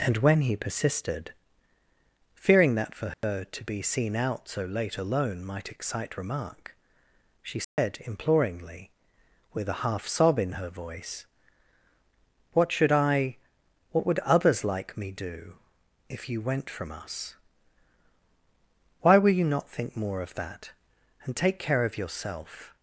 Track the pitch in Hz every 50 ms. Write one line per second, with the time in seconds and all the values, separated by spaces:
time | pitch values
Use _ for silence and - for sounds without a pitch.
0 | - 131 113 110 117 147 160 156 139 123 107 - - 101 - - - 147 - -
1 | - - 80 80 82 - - _ _ _ _ _ _ _ _ _ _ _ _ _
2 | _ _ _ _ _ _ _ _ - - 196 190 175 139 117 107 110 - - -
3 | - 101 - _ - 107 101 98 98 _ - - 107 - 107 101 92 - - 131
4 | 117 107 104 113 123 131 113 - _ - - 104 95 90 95 113 113 98 - -
5 | 95 98 120 143 143 117 92 87 92 95 98 98 - - - _ - - - 113
6 | 110 - - - 92 98 131 147 117 87 - _ _ - - _ _ _ _ _
7 | _ _ _ _ _ _ _ _ _ - - 117 - _ _ - 127 104 - -
8 | - 123 107 - - 156 160 160 135 98 85 87 85 82 82 87 95 - _ _
9 | _ _ _ _ _ _ _ _ _ _ - 113 101 98 90 - - 120 110 98
10 | - - - - 160 165 151 113 98 90 90 90 92 87 90 92 85 85 82 85
11 | - - - - - _ _ _ _ _ _ _ _ _ _ _ _ _ _ _
12 | _ _ _ _ _ _ _ _ _ _ - 165 170 170 - - 160 143 147 147
13 | 143 143 143 143 135 131 123 _ _ _ _ _ _ _ _ _ _ _ - 165
14 | - 185 165 - - - 156 175 - 175 123 - - 104 95 95 - - - -
15 | 101 95 95 - 98 87 85 80 82 92 90 - _ _ _ _ _ _ _ _
16 | _ _ 127 - - - 120 110 107 123 135 135 135 - - - 92 76 78 78
17 | - - - - - - - _ _ _ _ _ _ _ _ _ _ _ _ _
18 | _ _ _ _ _ _ _ _ _ _ _ _ _ _ _ _ _ _ _ _
19 | - 165 190 202 196 202 190 180 175 151 143 143 - - - - 120 113 - 113
20 | 107 101 98 95 90 87 - - 87 82 104 - - - - _ _ _ _ _
21 | _ _ _ _ - 139 123 - 170 190 190 - - - 151 123 120 113 - -
22 | 95 87 - - - 104 90 80 80 - - - - - - _